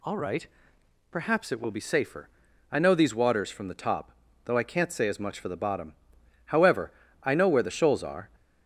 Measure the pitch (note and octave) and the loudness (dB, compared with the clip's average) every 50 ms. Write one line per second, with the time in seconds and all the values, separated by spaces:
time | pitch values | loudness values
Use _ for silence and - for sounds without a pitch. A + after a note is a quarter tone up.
0 | - D#3+ G3+ G3+ D3 G2 A2+ E3+ - - _ _ _ _ _ _ _ _ _ _ | -6 -6 -6 -4 -4 -4 -4 -6 -6 -10 _ _ _ _ _ _ _ _ _ _
1 | _ _ - - D3+ - A3+ G#3+ - - C3+ A2 A#2 A2+ G2+ - - - - D3+ | _ _ -8 -8 -2 -2 -2 -2 -2 -6 -6 -4 -4 -6 -6 -6 -6 -2 0 0
2 | A2+ - - D2+ D2 _ _ _ _ _ _ _ _ _ C#3 D3 E3+ F#3 F#3 D#3+ | 0 -2 -8 -18 -18 _ _ _ _ _ _ _ _ _ -2 2 4 4 6 6
3 | E3 B2+ G#2+ A2 A#2+ B2 A#2 G#2+ F#2+ - - - G#2 F#2 E2+ - - A#2+ G2+ D#2 | 4 4 4 2 2 2 2 0 -2 -4 -8 -10 -10 -10 -10 -6 -2 -2 -2 -2
4 | - - _ _ _ _ _ _ _ - A#2+ A#2+ A#2 - - F3 F3 E3 - - | -4 -12 _ _ _ _ _ _ _ -2 -2 -2 -2 -2 -2 -2 -2 -2 -2 -2
5 | A#2+ G#2 G2 - G2+ G2+ - - - F#2+ F2 E2+ G#2+ G#2 G2 F2+ E2 D#2 - _ | -2 -2 -2 -4 -6 -8 -8 -8 -10 -10 -6 -4 -4 -4 -4 -4 -8 -12 -18 _
6 | _ _ _ _ _ _ _ _ _ - - D3+ F3+ F#3 C#3 F#2+ E2+ - _ _ | _ _ _ _ _ _ _ _ _ 0 4 6 6 6 6 2 -4 -8 _ _
7 | _ _ _ _ - C3+ C#3 E3 F#3+ G3 C#3 B2 G#2 A2 - - E3 D3+ B2+ F#2 | _ _ _ _ -2 0 2 4 4 4 4 4 2 0 0 2 2 2 2 2
8 | E2+ D2 C#2+ E2 - - _ _ _ _ _ _ _ | -2 -8 -10 -10 -14 -16 _ _ _ _ _ _ _